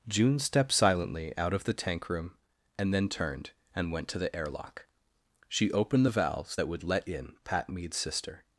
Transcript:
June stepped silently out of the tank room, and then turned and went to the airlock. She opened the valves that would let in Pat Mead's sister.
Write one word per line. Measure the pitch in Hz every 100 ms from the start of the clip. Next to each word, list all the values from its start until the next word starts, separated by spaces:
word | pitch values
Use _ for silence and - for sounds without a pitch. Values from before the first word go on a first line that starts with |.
| -
June | 95 120 143
stepped | - 139 135
silently | - 101 90 87 80 80 -
out | 85
of | 95
the | -
tank | 107 - 85 -
room, | 87 85 _ _ _ _ -
and | 98
then | 98 98
turned | - 80 67 - _ _
and | - 87
went | 82 71
to | 90
the | 90
airlock. | 85 76 - - - - _ _ _ _ _ _
She | - 107
opened | 101 107 131
the | 131
valves | 113 78 73 -
that | - 80
would | 82
let | 85 92 -
in | 78 69 -
Pat | - 90 -
Mead's | 92 85
sister. | - - - - - _